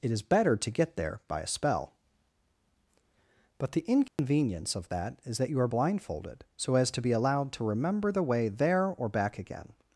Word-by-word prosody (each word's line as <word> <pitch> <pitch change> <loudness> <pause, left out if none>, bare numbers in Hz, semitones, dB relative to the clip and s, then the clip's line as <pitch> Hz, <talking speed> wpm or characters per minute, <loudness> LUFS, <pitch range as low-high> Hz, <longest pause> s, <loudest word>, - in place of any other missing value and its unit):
It 125 - -1
is 110 -2 -1
better 185 - +4
to 105 +2 -3
get 165 +8 0
there 80 -1 -5
by - - -4
a - - -10
spell. - - -1 1.6
But 135 - -4
the 165 - 0
inconvenience 150 - +1
of 95 -4 -8
that 90 -1 -5
is 115 -3 -5
that 130 +2 0
you 135 -4 0
are 125 - +4
blindfolded 150 - -2
so 130 - 0
as 130 -1 +4
to 130 - -3
be 125 0 +1
allowed 135 +4 +2
to 120 - -5
remember 175 - 0
the 195 -2 +1
way 120 -8 +1
there 165 - +3
or 175 -12 -3
back 100 -1 -1
again. - - -12
130 Hz, 195 wpm, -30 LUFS, 115-165 Hz, 1.6 s, better